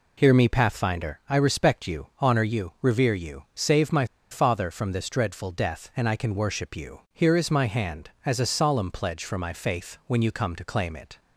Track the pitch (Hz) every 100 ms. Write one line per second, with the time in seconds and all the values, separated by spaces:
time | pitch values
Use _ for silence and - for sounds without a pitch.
0 | _ - 143 127 120 131 110 - 95 90
1 | 80 - - 143 143 - 160 - - 78
2 | 69 _ 135 117 110 113 87 _ 131 113
3 | 127 101 82 69 - - - 151 156 156
4 | 123 _ _ - 135 107 90 - 101 92
5 | - - 107 - 98 90 98 80 - -
6 | 117 110 113 98 104 - 90 - - -
7 | _ - 165 170 160 143 123 101 92 78
8 | - _ - 120 117 - 151 135 92 -
9 | 92 85 - 95 87 85 117 90 - -
10 | - 120 113 - 98 82 87 110 87 78
11 | 65 - _